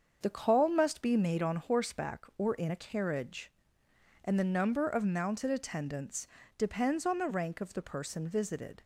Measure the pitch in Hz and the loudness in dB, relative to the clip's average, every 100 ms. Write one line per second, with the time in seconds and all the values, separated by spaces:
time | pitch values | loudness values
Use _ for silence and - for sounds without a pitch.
0 | _ _ 208 - - 233 311 339 311 - | _ _ -4 0 6 6 8 6 2 2
1 | 240 240 180 165 165 165 - 240 - - | 2 4 4 2 2 0 0 0 0 -6
2 | 147 143 - - 208 - 165 175 - 214 | -8 -8 -14 -2 -2 0 -2 -4 -4 -2
3 | 190 143 123 - - _ _ _ _ _ | 0 -2 -4 -10 -14 _ _ _ _ _
4 | _ _ - 196 185 185 202 240 302 233 | _ _ 0 0 2 2 2 2 0 2
5 | 208 175 185 220 262 269 - 160 147 139 | 0 0 -2 -2 -2 -2 -4 -6 -4 -6
6 | 135 - - - - - 208 196 247 311 | -8 -10 -12 -20 -20 -4 -2 2 0 2
7 | 359 359 349 190 165 165 196 - - 139 | 0 0 0 -2 -4 -6 -6 -6 -6 -8
8 | 143 165 160 214 208 160 104 104 | -6 -6 -2 -2 -2 -6 -8 -14